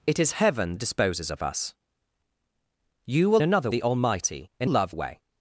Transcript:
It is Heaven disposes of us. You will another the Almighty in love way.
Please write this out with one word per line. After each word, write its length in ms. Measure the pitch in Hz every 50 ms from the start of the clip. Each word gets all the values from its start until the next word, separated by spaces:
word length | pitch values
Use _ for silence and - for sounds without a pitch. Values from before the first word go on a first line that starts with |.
| _
It 100 | - 151 -
is 140 | 165 143 -
Heaven 420 | - 214 214 143 117 92 85 87 -
disposes 500 | 117 - - - 107 95 87 82 80 -
of 140 | 76 -
us. 320 | 78 71 71 - - - - _ _ _ _ _ _ _ _ _ _ _ _ _ _ _ _ _ _ _ _ _ _ _ _ _ _
You 240 | - 123 156 180 202
will 120 | 220 220
another 280 | 151 170 202 190 131
the 140 | 113 107 120
Almighty 680 | - 120 127 127 123 120 104 90 - - 80 69 - - _ _
in 100 | 127
love 260 | 202 143 110 95 90
way. 300 | - 78 71 65 - _ _ _ _ _